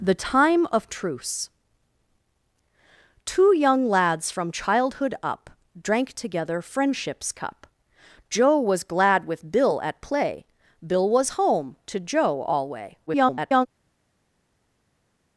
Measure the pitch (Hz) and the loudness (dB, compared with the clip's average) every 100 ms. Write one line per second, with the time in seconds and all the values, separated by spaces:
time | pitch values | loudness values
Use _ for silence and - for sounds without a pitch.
0 | 190 185 - 262 302 339 339 220 - - | 0 -2 0 2 4 4 2 -2 -4 -8
1 | 190 127 - - - _ _ _ _ _ | -8 -6 -10 -10 -10 _ _ _ _ _
2 | _ _ _ _ _ _ _ _ _ _ | _ _ _ _ _ _ _ _ _ _
3 | _ _ - - 381 349 277 262 254 190 | _ _ -6 4 6 6 4 4 4 4
4 | 175 160 - - 170 - - 226 262 - | 2 0 -4 -4 -6 -4 0 2 0 -2
5 | 277 - 151 - - _ _ 175 180 220 | -6 -4 -6 -6 -12 _ _ -14 -2 -2
6 | 262 - 220 170 160 170 170 269 277 262 | -2 -6 -6 -6 -4 -6 -6 -2 -2 -2
7 | - - - - - - - _ _ _ | -8 -8 -12 -10 -12 -12 -20 _ _ _
8 | - - _ 196 262 302 220 185 - 170 | -20 -20 _ 2 4 4 2 -2 -2 2
9 | 196 190 156 160 160 202 262 151 156 - | 4 4 0 -8 -2 0 2 0 -4 -8
10 | - 285 175 78 _ _ _ _ 160 180 | -6 -4 -4 -6 _ _ _ _ -2 0
11 | 190 240 269 - 392 196 135 143 - 202 | 2 2 0 0 0 0 -4 -14 -10 -10
12 | 175 302 247 143 - 147 139 120 101 _ | -4 0 0 -2 -2 -2 -2 -10 -14 _
13 | - 277 254 254 151 262 254 _ _ _ | -4 2 2 0 0 0 0 _ _ _
14 | _ _ _ _ _ _ _ _ _ _ | _ _ _ _ _ _ _ _ _ _
15 | _ _ _ | _ _ _